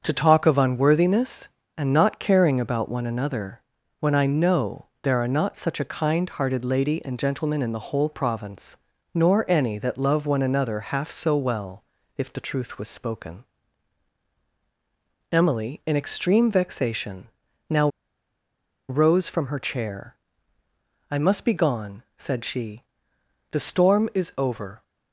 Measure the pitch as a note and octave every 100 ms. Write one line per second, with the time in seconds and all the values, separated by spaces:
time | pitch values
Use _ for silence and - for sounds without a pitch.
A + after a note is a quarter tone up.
0 | - C#3+ D#3+ D#3 E3 C#3 C3 B2 C#3 D3+
1 | F3 G#3 C4 - - _ _ - C#3 C#3+
2 | G#3 - - F#3+ E3+ B2+ A#2 A#2 - B2
3 | A#2+ A#2+ C#3 B2+ F#2+ - _ _ _ _
4 | D3+ D3 C#3 D3 E3+ F3 G#2 - - _
5 | C#3 B2 A#2+ C#3+ F#3 - E3 - C3+ -
6 | D3+ D#3+ F3+ - C3+ C3 B2+ C3 C#3 D#3
7 | - B2 C#3 C#3 D3+ D3+ A#2+ A2+ - C#3+
8 | D3+ - C3 A2 G#2 G2+ - - _ _
9 | _ E3+ E3+ G3+ G#3+ E3+ B2 G#2 B2 C3+
10 | C#3 D3+ D3 C#3 C3 C#3 B2 G#2+ - C#3
11 | D#3 - D#3+ D3 B2+ A2 G2 G2 _ _
12 | _ - C3 - - C3+ A#2+ - G#2+ -
13 | A#2 A2 E2+ F2+ - _ _ _ _ _
14 | _ _ _ _ _ _ _ _ _ _
15 | _ _ _ E3 F3 A#2 A2 C#3+ - D3
16 | C#3 - F3+ G#3 A#3 F#3 F3+ - A#2+ A2+
17 | G#2 F#2+ G#2 _ _ _ _ D#3 D3+ _
18 | _ _ _ _ _ _ _ _ - B2+
19 | D#3 F3+ F3 - C3+ C#3+ - C3 A2 G2
20 | - _ _ _ _ _ _ _ _ _
21 | _ C#3+ D#3+ G#3 - F#3+ D#3 A#2 G#2 G2+
22 | _ _ - B2+ - B2+ A2+ G#2+ _ _
23 | _ _ _ _ _ D3 - - F3+ G3+
24 | A3 F#3+ F3 - C3+ A2+ G2 G#2+ _ _
25 | _